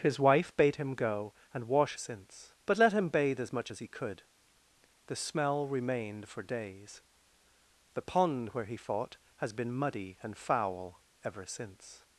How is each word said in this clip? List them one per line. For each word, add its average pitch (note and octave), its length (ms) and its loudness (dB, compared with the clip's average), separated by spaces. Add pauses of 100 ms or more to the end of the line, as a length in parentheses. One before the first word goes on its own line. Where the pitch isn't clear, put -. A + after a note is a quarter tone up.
His C#3+ 180 2
wife C#3 380 6
bade D3 200 6
him C3+ 180 -4
go G#2 380 -2 (200)
and A#2 140 -6
wash C#3 300 4
since; - 560 -14 (100)
but A#3 140 2
let A3+ 160 8
him G3 160 2
bathe C#3+ 280 2
as A#2+ 140 -6
much A#2 180 -4
as G#2+ 120 -12
he A2+ 80 -10
could, - 340 -8 (880)
the B2+ 80 -6
smell C#3+ 500 0
remained A#2+ 640 -4
for G#2+ 160 -10
days. G#2 580 -8 (960)
The A#2+ 60 -2
pond C#3+ 480 0
where A2+ 160 -4
he A2+ 100 -8
fought A2 400 -4 (220)
has B2 140 -4
been A#2+ 220 -4
muddy A2 480 -6
and G#2+ 160 -10
foul F#2 600 -2 (240)
ever G2 240 -8
since. - 560 -14 (160)